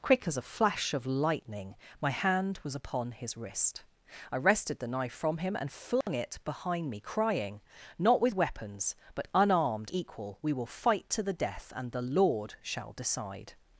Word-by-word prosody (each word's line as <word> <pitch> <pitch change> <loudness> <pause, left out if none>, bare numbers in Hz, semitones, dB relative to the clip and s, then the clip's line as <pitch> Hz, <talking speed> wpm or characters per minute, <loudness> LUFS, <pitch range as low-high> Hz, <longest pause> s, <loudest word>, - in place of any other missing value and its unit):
Quick 255 -7 +5
as 160 -6 0
a - - -1
flash 210 - +1
of 130 -3 -3
lightning 130 -8 -1 0.3
my 145 - +2
hand 190 +6 +1
was 145 - -5
upon 125 -3 -4
his 115 -2 -7
wrist. 100 -5 0 0.5
I - - -1
wrested 185 +1 +5
the 125 - -5
knife 130 0 -3
from 155 0 -1
him 185 +4 -2
and 135 0 -4
flung 250 - -1
it 120 - -4
behind 170 +1 -3
me, 105 -5 -7
crying: 110 - -1 0.4
'Not 235 +7 +7
with 245 -3 +3
weapons, 110 - 0 0.2
but - - -5
unarmed 165 - +4
equal, 110 - -6
we 150 -1 +1
will 125 -4 -3
fight 220 - +1
to 220 - +2
the 195 0 -1
death, 175 - -5
and 125 -2 -6
the 125 -1 -3
Lord 125 - +2
shall - - -5
decide! - - -1
145 Hz, 180 wpm, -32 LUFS, 120-190 Hz, 0.5 s, Not